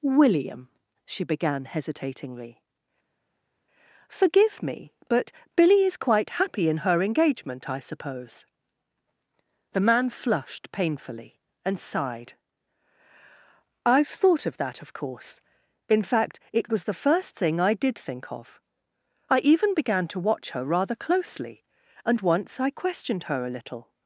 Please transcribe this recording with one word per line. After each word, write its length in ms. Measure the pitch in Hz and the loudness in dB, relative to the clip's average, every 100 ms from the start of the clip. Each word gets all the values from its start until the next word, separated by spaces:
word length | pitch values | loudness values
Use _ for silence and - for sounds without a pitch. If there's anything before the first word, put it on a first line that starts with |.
"William," 680 | 277 262 277 165 - - 127 _ _ _ | 4 6 6 4 -2 -10 -18 _ _ _
she 180 | - - | -14 -8
began 420 | 156 156 160 139 | -2 0 0 -2
hesitatingly, 960 | 135 160 - 143 139 131 131 123 120 117 _ _ _ _ _ _ _ _ _ _ _ _ _ _ _ | -4 -6 -6 -8 -8 -8 -12 -12 -14 -18 _ _ _ _ _ _ _ _ _ _ _ _ _ _ _
"forgive 540 | - 370 392 427 - | 2 4 6 4 2
me, 300 | 147 - 151 _ _ | -6 -6 -14 _ _
but 240 | 240 - - _ - | 0 0 -12 _ 4
Billy 280 | 339 403 | 6 6
is 120 | 381 - | 4 0
quite 400 | - 214 - - | 2 2 0 -2
happy 320 | 381 - 160 | -2 0 0
in 100 | 156 | 2
her 240 | 190 170 | 2 2
engagement, 680 | 202 226 320 254 - 127 - | 2 2 2 0 -8 -8 -6
I 80 | 135 | -8
suppose." 680 | - - 147 131 123 - - _ _ _ _ _ _ _ _ _ _ _ _ | -8 -10 -8 -10 -12 -18 -20 _ _ _ _ _ _ _ _ _ _ _ _
The 80 | 196 | 0
man 300 | 202 233 254 | 2 2 0
flushed 600 | - 254 165 - - - | -4 -2 -2 -2 -16 -12
painfully, 680 | - 170 147 - 117 117 _ _ _ | -4 -2 -2 -8 -12 -14 _ _ _
and 160 | 185 190 | -4 -4
sighed. 540 | - 190 135 117 117 - _ _ _ _ _ _ _ _ - _ _ _ _ _ 240 | -4 -4 -4 -6 -14 -20 _ _ _ _ _ _ _ _ -20 _ _ _ _ _ 2
"I've 220 | 262 302 | 4 2
thought 360 | - 381 330 | 2 4 4
of 140 | 170 - | 0 -4
that, 240 | 135 - | -8 -8
of 100 | 151 | -14
course. 480 | - 135 123 - - _ _ _ _ _ | -8 -8 -8 -14 -18 _ _ _ _ _
In 140 | 220 | 0
fact, 360 | 190 233 220 - _ | 2 0 0 -6 _
it 160 | 233 - | -4 -2
was 160 | 214 | -4
the 160 | - 185 | -2 -2
first 340 | 277 349 - | 2 2 0
thing 240 | - 170 165 | -2 0 2
I 140 | 185 | 0
did 240 | 214 269 233 | 2 -2 -4
think 340 | - 127 - | -10 -10 -10
of. 300 | 123 120 - _ _ _ _ _ _ _ | -12 -12 -20 _ _ _ _ _ _ _
I 100 | 262 | 2
even 340 | 285 320 415 | 6 4 4
began 360 | 370 247 190 175 | 0 0 -2 -2
to 100 | 190 | -2
watch 320 | 190 - - | -2 -2 -4
her 140 | 127 | -6
rather 300 | 131 175 185 233 | -2 0 -2 -6
closely, 680 | - 370 349 - 117 110 _ _ _ - | 0 -2 -2 -10 -10 -12 _ _ _ -8
and 140 | - 240 | -2 0
once 400 | 190 165 - - | 2 0 0 -4
I 120 | 269 | -4
questioned 540 | - 370 349 - 190 | -2 -6 -4 -4 -6
her 200 | - 139 | -2 -4
a 100 | 123 | -4
little." 340 | 123 - 120 - _ | -8 -10 -14 -14 _